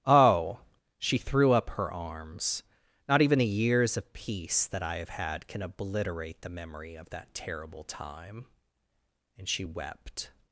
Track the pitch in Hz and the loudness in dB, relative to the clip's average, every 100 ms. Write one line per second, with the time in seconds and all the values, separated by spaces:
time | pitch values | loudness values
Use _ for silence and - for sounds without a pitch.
0 | - 143 123 90 82 - - _ _ _ | 8 10 10 8 0 -8 -16 _ _ _
1 | - 127 - 135 139 120 - - 87 87 | -2 -2 2 4 6 4 2 -6 -4 -4
2 | 82 80 80 82 - - _ _ _ _ | -8 -8 -12 -6 -4 -4 _ _ _ _
3 | - 143 147 139 117 101 117 123 120 - | 0 4 6 6 4 2 4 4 4 0
4 | - - - 98 82 - - 95 85 85 | -8 -12 -8 -8 -2 -2 -2 -4 -4 -6
5 | 82 - 82 80 - 104 92 - 98 104 | -6 -6 -6 -6 -8 -8 -8 -8 -4 -2
6 | 95 82 80 - 92 87 82 78 80 82 | -2 -4 -8 -10 -10 -10 -10 -12 -12 -14
7 | 82 85 - - - 80 78 78 78 - | -12 -12 -12 -12 -8 -8 -8 -12 -14 -12
8 | 73 76 92 107 131 _ _ _ _ _ | -10 -12 -14 -16 -18 _ _ _ _ _
9 | _ _ _ - 92 - 90 80 73 - | _ _ _ -12 -6 -4 -4 -8 -8 -10
10 | - - - _ _ | -12 -12 -14 _ _